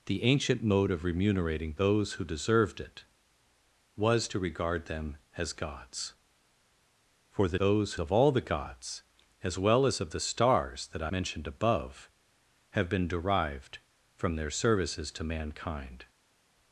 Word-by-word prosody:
The 100 +2 -2
ancient 130 0 +4
mode 100 -2 +4
of 90 -3 -2
remunerating 85 -4 0
those 100 +4 +2
who 95 - -5
deserved 95 +6 +2
it - - -13 0.9
was 115 +2 +3
to 105 - -3
regard 85 -1 -2
them 75 -2 -7 0.2
as - - -3
Gods. - - -8 1.2
For 100 -4 +1
the 90 - 0
those 100 +2 +3
of - - -5
all 130 +8 +7
the 120 -4 +2
Gods, 75 -6 -6 0.4
as 90 0 -4
well 110 +8 +5
as 125 - +2
of - - -5
the - - -6
stars - - +2
that - - -9
I 80 - -3
mentioned 95 -1 -4
above, 65 +1 -1 0.6
have 85 - 0
been 90 -4 +1
derived 85 -6 -1 0.4
from 80 - -2
their 75 -1 -4
services 95 -1 +1
to - - -8
mankind. 75 -4 -7
95 Hz, 145 wpm, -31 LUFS, 80-105 Hz, 1.2 s, all